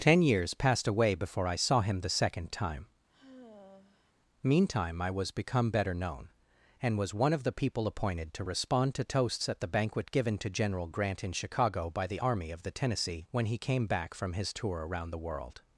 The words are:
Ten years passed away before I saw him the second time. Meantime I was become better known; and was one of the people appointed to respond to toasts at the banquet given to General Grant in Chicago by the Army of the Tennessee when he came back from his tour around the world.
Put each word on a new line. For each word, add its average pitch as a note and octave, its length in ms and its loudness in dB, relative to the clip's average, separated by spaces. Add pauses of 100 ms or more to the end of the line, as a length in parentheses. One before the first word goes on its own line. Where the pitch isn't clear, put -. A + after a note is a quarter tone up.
Ten E3+ 220 8
years G2 320 4
passed C3 320 2
away G#2+ 260 4
before F#2 320 -2
I F2+ 100 0
saw B2 260 4
him G2 200 0
the F2+ 80 -4
second - 420 0
time. D#2 360 -4 (1500)
Meantime A2+ 600 2
I F#2 80 0
was F#2+ 220 -2
become A#2 380 0
better G2 240 2
known; F2 360 -4 (520)
and A2+ 160 0
was G2 140 -2
one B2+ 220 2
of C3+ 100 -4
the B2 80 0
people A#2+ 340 -2
appointed F2 460 -2
to - 120 -8
respond B2+ 520 0
to B2+ 100 -4
toasts - 440 0
at A2 100 -4
the - 80 -2
banquet G#2+ 460 -2
given A2+ 260 0
to G#2 120 -4
General F#2+ 360 -2
Grant G2 380 -2
in F2+ 80 -4
Chicago F#2+ 580 -2
by F#2 160 -2
the F#2+ 140 -4
Army G2 320 0
of E2 100 -8
the F#2 100 -6
Tennessee F#2 600 -4
when A#2+ 160 0
he A2+ 100 -2
came B2+ 300 0
back F2 260 -2
from F#2 220 -4
his F#2+ 180 -4
tour E2+ 340 -4
around E2+ 260 -4
the E2 140 -8
world. C#2+ 380 -8 (160)